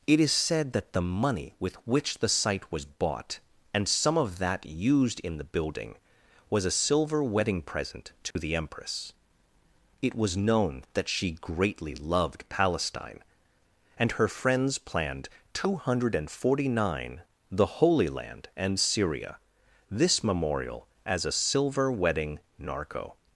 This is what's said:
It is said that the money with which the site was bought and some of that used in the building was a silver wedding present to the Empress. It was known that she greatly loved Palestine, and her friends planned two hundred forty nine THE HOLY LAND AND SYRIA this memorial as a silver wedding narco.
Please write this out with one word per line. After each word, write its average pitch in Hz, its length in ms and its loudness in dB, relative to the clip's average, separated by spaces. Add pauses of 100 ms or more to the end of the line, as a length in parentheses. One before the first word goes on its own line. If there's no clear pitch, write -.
It 151 120 6
is 151 120 4
said 156 420 0
that - 200 -2
the 92 80 2
money 90 580 0
with 92 160 -4 (120)
which 135 320 0
the - 100 2
site - 420 0
was 76 140 -6
bought 73 540 -4 (340)
and 101 140 2
some 160 300 2
of 101 220 0
that 92 260 -2
used 117 540 2
in 85 180 -6
the 73 60 -8
building 73 520 -4 (540)
was 104 160 2
a 90 120 0
silver 151 460 2
wedding 104 380 2
present - 500 -8 (120)
to - 160 -4
the 80 160 -2
Empress. - 580 -6 (880)
It 131 140 0
was 104 200 0
known 101 480 2 (120)
that 95 120 0
she 90 260 -2
greatly 82 600 -2
loved 82 540 -2
Palestine, - 760 -2 (720)
and 117 180 2
her 110 140 4
friends 131 520 0
planned 71 500 -4 (240)
two 196 220 0
hundred 120 560 0
forty 131 500 0
nine 69 400 -2 (300)
THE 95 140 4
HOLY 151 420 4
LAND 60 500 -10
AND 98 220 0
SYRIA - 580 0 (540)
this 147 320 2
memorial 73 640 -2 (180)
as 92 200 0
a 78 60 0
silver 139 600 0
wedding 80 480 0 (180)
narco. 69 600 -8 (180)